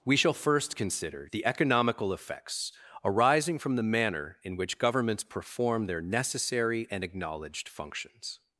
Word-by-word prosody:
We 135 +2 +5
shall 165 +1 +7
first 145 -1 +1
consider 75 - -4
the - - -3
economical 120 -6 +3
effects - - -6 0.3
arising 150 - +5
from 135 -4 -1
the 115 - 0
manner 110 -10 +1
in 95 -1 -7
which 95 -1 -3
governments 120 -3 +2
perform 115 -3 -2
their 85 -2 -3
necessary 115 +2 0
and 100 -2 -4
acknowledged 80 -5 -6
functions. - - -9
115 Hz, 140 wpm, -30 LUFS, 95-125 Hz, 0.3 s, shall